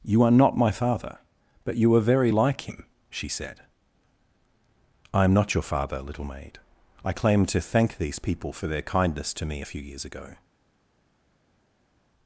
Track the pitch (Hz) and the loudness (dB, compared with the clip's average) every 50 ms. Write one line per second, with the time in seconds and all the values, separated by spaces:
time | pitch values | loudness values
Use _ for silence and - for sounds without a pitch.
0 | - 107 101 113 120 117 117 123 135 117 - - 120 110 - - 123 123 120 104 | 0 2 4 4 6 6 6 6 6 4 4 2 0 0 0 -2 -2 -2 -2 -4
1 | - - - - _ _ _ _ _ _ _ _ _ - - 120 110 117 113 117 | -6 -12 -14 -16 _ _ _ _ _ _ _ _ _ -6 -2 2 4 4 4 4
2 | 104 113 127 135 127 117 110 107 120 139 135 - - - - - - _ _ _ | 4 4 2 4 2 2 2 2 2 2 0 -4 -10 -14 -14 -16 -18 _ _ _
3 | _ _ - - - - - - 76 65 58 _ - _ _ _ _ _ _ _ | _ _ -12 -12 -10 -10 -8 -10 -10 -12 -12 _ -20 _ _ _ _ _ _ _
4 | _ _ _ _ _ _ _ _ _ _ _ _ _ _ _ _ _ _ _ _ | _ _ _ _ _ _ _ _ _ _ _ _ _ _ _ _ _ _ _ _
5 | _ _ - 98 95 92 95 104 101 - - - - - 80 71 69 69 71 67 | _ _ 2 4 4 6 6 4 4 2 -2 -4 -2 -2 -4 -4 -2 -4 -6 -8
6 | 69 67 73 - 71 71 67 69 71 71 - - _ _ _ _ _ _ _ - | -8 -10 -10 -10 -10 -10 -10 -12 -16 -18 -20 -20 _ _ _ _ _ _ _ -8
7 | - 95 87 - - 110 104 101 95 - - 92 - - - 113 113 110 - - | -6 -6 -6 0 2 4 4 4 4 2 0 -4 -4 0 2 2 2 2 -2 -6
8 | 82 73 - - - - 85 - - 76 69 - - 78 78 76 73 - - 92 | -6 -6 -6 -6 -4 -4 -4 -4 -6 -10 -8 -8 -6 -6 -6 -6 -6 -2 0 2
9 | 92 87 76 71 71 - - - 80 78 76 71 69 - - 78 69 69 69 69 | 2 2 0 -4 -8 -10 -8 -8 -6 -6 -6 -8 -10 -10 -12 -12 -12 -12 -14 -14
10 | - 76 - 69 67 67 - _ _ _ _ _ _ _ _ _ _ _ _ _ | -14 -12 -12 -14 -14 -16 -18 _ _ _ _ _ _ _ _ _ _ _ _ _
11 | _ _ _ _ _ _ _ _ _ _ _ _ _ _ _ _ _ _ _ _ | _ _ _ _ _ _ _ _ _ _ _ _ _ _ _ _ _ _ _ _
12 | _ _ _ _ _ | _ _ _ _ _